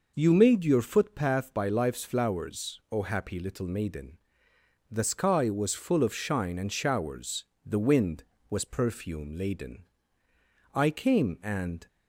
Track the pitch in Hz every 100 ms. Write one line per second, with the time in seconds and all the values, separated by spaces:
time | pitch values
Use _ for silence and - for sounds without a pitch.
0 | _ - 160 175 240 226 165 127 117 208
1 | 208 - 147 131 - 107 101 107 123 123
2 | - 123 117 90 78 - - - _ 110
3 | 90 104 - 92 92 - 92 95 104 73
4 | 67 76 _ _ _ _ _ _ _ 107
5 | 107 - 190 175 120 101 101 - - 175
6 | 120 - - 143 90 90 98 - 143 123
7 | 78 65 62 - - _ - 104 113 147
8 | 92 76 _ _ _ 101 - - 120 -
9 | - 78 73 80 98 95 65 62 - _
10 | _ _ _ _ _ _ _ 135 147 156
11 | 262 247 113 80 104 98 90 85 - _